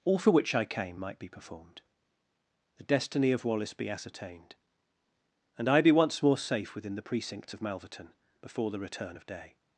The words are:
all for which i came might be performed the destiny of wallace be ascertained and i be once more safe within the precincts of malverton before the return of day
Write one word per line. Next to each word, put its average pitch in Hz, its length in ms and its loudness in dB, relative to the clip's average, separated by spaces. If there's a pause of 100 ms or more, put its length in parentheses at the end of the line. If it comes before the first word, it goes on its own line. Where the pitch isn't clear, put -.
all 190 140 4
for 202 140 6
which 160 240 4
i 113 100 2
came 92 340 -6
might 95 220 -10
be 92 100 -12
performed 85 520 -18 (960)
the - 60 -20
destiny 135 480 0
of 123 140 -2
wallace 107 280 -2
be 107 160 -8
ascertained 87 640 -12 (1000)
and 120 120 0
i 147 120 6
be 160 100 8
once 156 320 4
more 139 140 6
safe - 380 -4
within 101 200 -8
the 104 80 -8
precincts 107 520 -6
of 101 100 -10
malverton 95 480 -8 (320)
before 110 280 -4
the 101 80 -6
return 92 380 -8
of - 120 -18
day 85 280 -14 (240)